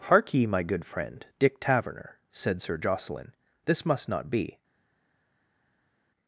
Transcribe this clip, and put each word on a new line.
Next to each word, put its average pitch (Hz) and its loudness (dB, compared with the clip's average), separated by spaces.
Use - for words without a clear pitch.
"Hark 202 4
ye, 127 4
my 95 2
good 87 -2
friend, - -8
Dick - 4
Taverner," - -2
said 92 -2
Sir 90 -4
Jocelyn, 78 -4
"this - 0
must 147 0
not 87 -4
be. 110 -2